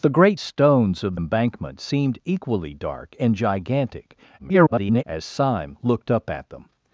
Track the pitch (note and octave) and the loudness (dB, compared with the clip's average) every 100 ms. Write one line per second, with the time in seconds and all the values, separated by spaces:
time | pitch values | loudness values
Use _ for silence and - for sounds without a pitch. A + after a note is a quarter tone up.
0 | D3 C#3+ F#3+ F#3 - - C#3+ C3+ G#2 F2 | 2 6 4 4 -8 2 4 6 2 0
1 | G2+ F2 E2 A2 A#2+ - C#2 C2+ - C#3+ | -4 -4 -2 0 -2 -4 -12 -12 -6 -2
2 | C#3 A#2 - F#3 - G#2+ D#2 C#2+ D2+ C2 | -2 -4 -6 -6 -2 -4 -4 -8 -8 -8
3 | - - A#2+ G#2 A2+ G2 F2+ C3+ B2+ - | -14 -2 0 2 0 -2 -2 -4 -4 -8
4 | _ _ _ _ C3+ F#3 D#3+ G#2+ G2+ A#2 | _ _ _ _ 0 4 4 4 0 0
5 | - D#2+ - - C#3 G#2+ C#2+ D2 A#2+ A#2 | 0 -10 -8 -2 0 0 -6 -6 -2 -2
6 | - A#2 - C#2 - - - _ _ | 0 -2 -2 -10 -10 -20 -20 _ _